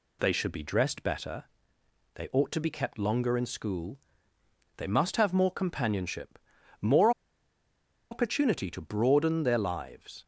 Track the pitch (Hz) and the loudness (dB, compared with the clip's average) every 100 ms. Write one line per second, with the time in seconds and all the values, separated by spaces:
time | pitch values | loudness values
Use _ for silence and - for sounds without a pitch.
0 | _ _ 98 90 104 80 73 104 143 - | _ _ 0 0 -2 -6 -2 0 0 -2
1 | 98 78 78 87 - _ _ _ _ _ | -4 -4 -6 -10 -12 _ _ _ _ _
2 | _ - 82 131 147 160 160 - 123 - | _ -12 -2 0 0 -2 -4 -2 -4 0
3 | 104 120 120 123 123 - 107 90 87 139 | 0 2 2 0 -2 -4 -4 -4 -6 -10
4 | _ _ _ _ _ _ _ - - 113 | _ _ _ _ _ _ _ -8 0 0
5 | 175 - 202 185 185 - 185 - 120 101 | 2 2 2 4 0 0 -4 0 0 0
6 | 90 - 69 - _ _ - - 107 143 | -2 -6 -12 -18 _ _ -20 -4 2 4
7 | 214 240 _ _ _ _ _ _ _ _ | 4 2 _ _ _ _ _ _ _ _
8 | _ - 120 - 277 170 92 - 78 104 | _ -2 -2 2 0 0 -4 -6 -4 0
9 | 123 143 160 160 139 120 95 87 65 60 | 4 4 4 0 2 2 0 -2 -6 -14
10 | - - | -18 -20